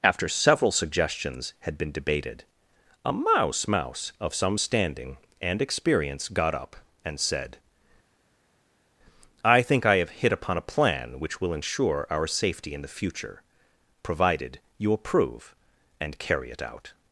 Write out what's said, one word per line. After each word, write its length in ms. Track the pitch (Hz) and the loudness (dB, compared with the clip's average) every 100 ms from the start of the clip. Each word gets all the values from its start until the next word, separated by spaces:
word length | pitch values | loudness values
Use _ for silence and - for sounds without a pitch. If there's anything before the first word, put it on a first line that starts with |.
After 240 | 98 - 82 | 4 2 -4
several 440 | - - 156 113 | 2 4 6 4
suggestions 800 | - 82 87 78 - 76 64 - _ | 0 0 0 0 -2 -6 -6 -12 _
had 180 | - 76 | -10 -4
been 140 | 78 | -6
debated, 520 | 73 71 76 67 55 - _ _ _ _ _ | -4 -2 -2 -4 -12 -20 _ _ _ _ _
a 80 | 127 | -4
Mouse 540 | 202 381 440 76 - - | -2 2 2 2 -2 0
mouse 460 | 101 64 - - _ | 0 -2 -8 -12 _
of 140 | 82 | -6
some 240 | - 95 101 | -2 0 0
standing 640 | - 117 87 65 65 67 _ _ | 0 0 0 -4 -12 -14 _ _
and 180 | 87 101 | -4 -2
experience 680 | 135 - 170 123 71 69 - | -2 -2 2 2 0 -6 -4
got 260 | 92 80 | 0 0
up 220 | 71 65 - _ _ | -2 -8 -18 _ _
and 160 | - 73 | -10 -4
said, 380 | - 69 62 - _ _ _ _ _ _ _ _ _ _ _ _ _ _ - _ - _ | -4 -4 -6 -14 _ _ _ _ _ _ _ _ _ _ _ _ _ _ -20 _ -20 _
"I 180 | 113 123 | 6 6
think 240 | 120 135 110 | 6 4 6
I 100 | 98 | 4
have 120 | 87 | 4
hit 220 | - 120 | 2 2
upon 260 | 104 - 85 | 2 0 -2
a 40 | |
plan 600 | - - 135 71 62 64 | -2 2 2 2 -6 -6
which 200 | 78 - | -6 -2
will 140 | 90 | -2
ensure 520 | 80 - - 117 71 - | -2 -4 0 2 2 0
our 160 | 78 80 | -2 0
safety 480 | - 101 - - | 0 -2 -2 -8
in 80 | 71 | -10
the 60 | 69 | -10
future, 540 | - 113 - - - _ _ _ _ _ _ | -4 -4 -4 -12 -14 _ _ _ _ _ _
provided 580 | - 80 92 80 64 - _ _ | -6 2 2 2 -6 -12 _ _
you 160 | 104 | 0
approve 640 | 107 - 175 73 57 - _ _ _ _ _ | 0 2 2 2 -2 -18 _ _ _ _ _
and 180 | 78 - | -8 -6
carry 320 | - 71 62 | -2 -2 -2
it 120 | 60 | -10
out. 320 | 62 57 - _ _ | -10 -12 -18 _ _